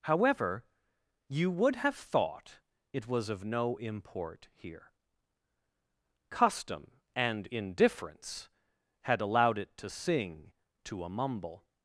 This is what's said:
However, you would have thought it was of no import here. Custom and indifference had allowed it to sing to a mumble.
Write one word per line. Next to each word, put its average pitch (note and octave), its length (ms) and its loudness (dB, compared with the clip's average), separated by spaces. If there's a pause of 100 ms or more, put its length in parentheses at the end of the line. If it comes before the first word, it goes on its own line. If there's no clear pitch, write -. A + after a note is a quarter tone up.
However, D#3 640 2 (640)
you E3 220 2
would A#3 260 2
have C#4 200 -2
thought - 640 -2 (320)
it A#2+ 160 -4
was A#2+ 220 0
of G2 140 -4
no A#2 320 0
import G#2 800 -8
here. - 380 -14 (1400)
Custom - 720 0 (140)
and A2+ 320 0
indifference G2 1000 0 (540)
had A#2 180 2
allowed A2 380 4
it - 180 -10
to G#2 120 -12
sing F#2 640 -4 (320)
to F2+ 200 -6
a E2+ 40 -8
mumble. G2 580 -6 (180)